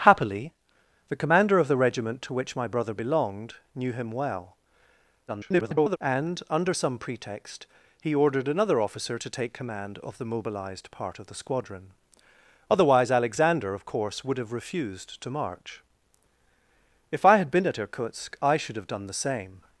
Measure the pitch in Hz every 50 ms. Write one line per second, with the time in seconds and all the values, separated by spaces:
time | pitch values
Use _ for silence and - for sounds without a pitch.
0 | - 208 190 - 131 107 98 101 123 165 _ _ _ _ _ _ _ _ _ _
1 | _ _ 143 - - 147 165 185 208 208 202 185 147 131 143 127 131 123 - 131
2 | 113 110 120 135 - - 135 127 127 - - 135 120 110 107 120 113 110 107 98
3 | 113 123 156 160 131 104 98 101 110 117 - - _ _ _ 135 127 127 117 123
4 | 123 113 113 127 143 135 104 92 87 92 _ _ _ _ _ _ _ _ _ _
5 | _ _ _ _ _ - 110 104 104 - 190 175 113 107 156 156 151 - 190 -
6 | - 139 127 131 151 170 180 - - _ 156 160 180 190 170 - - 143 127 117
7 | - - 123 - - - 101 107 _ - - - - _ _ _ _ _ _ _
8 | - 160 151 143 147 147 131 135 123 143 147 180 220 202 165 117 107 101 - 107
9 | - - 120 113 - 123 - - 120 120 - - 127 120 107 101 101 101 101 -
10 | - - - - 135 113 113 117 98 113 104 101 95 95 95 - - - - -
11 | 107 92 90 - 101 - 101 - - - 131 127 113 - 98 92 95 92 - _
12 | _ _ _ _ _ _ _ _ _ _ _ _ _ _ - 185 185 139 135 127
13 | 127 120 131 123 120 117 104 - 156 165 170 151 104 98 98 101 - - - 117
14 | 104 104 - - - 127 135 127 120 107 120 117 - - - 180 139 104 95 92
15 | - - - - - 131 131 151 131 92 87 - _ - - - _ _ _ _
16 | _ _ _ _ _ _ _ _ _ _ _ _ _ _ _ _ _ _ _ _
17 | _ _ - 139 - 185 214 208 180 131 - 180 190 160 120 - 104 - - -
18 | 120 110 - - - - - _ - 143 151 156 - - 113 110 92 - 123 101
19 | 101 98 95 - - 143 135 113 95 95 95 95 _ _ _ _